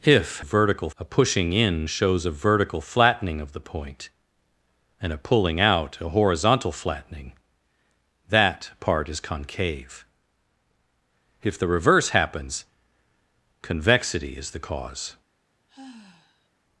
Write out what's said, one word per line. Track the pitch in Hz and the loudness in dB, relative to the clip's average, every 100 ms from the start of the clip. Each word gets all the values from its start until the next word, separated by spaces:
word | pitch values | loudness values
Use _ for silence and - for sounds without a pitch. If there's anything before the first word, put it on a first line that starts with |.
If, | 151 131 85 - | 6 4 4 -10
vertical, | 73 107 104 98 80 - | -2 2 2 0 -4 -8
a | |
pushing | 92 - 127 101 85 | -2 2 2 2 2
in | 95 110 80 78 | 2 2 0 -4
shows | - 98 92 | 0 2 2
a | 85 | -2
vertical | 73 107 104 98 80 | -2 0 2 0 -4
flattening | - 120 120 113 95 78 | -4 4 4 4 -6 -6
of | 71 | -10
the | - | -14
point, | - 80 71 69 - _ _ _ _ _ _ _ _ _ | -12 -12 -12 -14 -20 _ _ _ _ _ _ _ _ _
and | 87 | -6
a | 78 | -6
pulling | - 120 87 80 | 2 2 2 2
out | 104 90 76 - | 4 2 -2 -8
a | 85 | -2
horizontal | 104 104 82 107 127 92 | 2 2 2 2 2 -2
flattening, | - 90 71 - 76 65 _ _ _ _ _ _ _ _ _ _ | -6 -6 -8 -10 -16 -16 _ _ _ _ _ _ _ _ _ _
that | 110 98 80 - - | 2 2 0 -14 -6
part | - 80 76 | -2 -2 -2
is | 78 | -10
concave; | - 78 73 - 87 71 67 - - _ _ _ _ _ _ _ _ _ _ _ _ _ | -8 -8 -8 -6 -4 -4 -14 -20 -20 _ _ _ _ _ _ _ _ _ _ _ _ _
if | 110 - | -6 -2
the | 87 | 0
reverse | 87 98 180 - | 2 4 4 4
happens, | 95 78 80 67 - - _ _ _ _ _ _ _ _ _ | 2 0 -4 -10 -12 -14 _ _ _ _ _ _ _ _ _
convexity | - 80 85 123 - 87 71 | -6 0 4 4 2 -6 -8
is | 67 69 | -12 -12
the | 85 | -14
cause. | - 71 62 - - - _ _ _ _ _ - 262 233 196 170 _ _ _ _ _ _ | -10 -8 -8 -12 -14 -16 _ _ _ _ _ -20 -20 -20 -20 _ _ _ _ _ _ _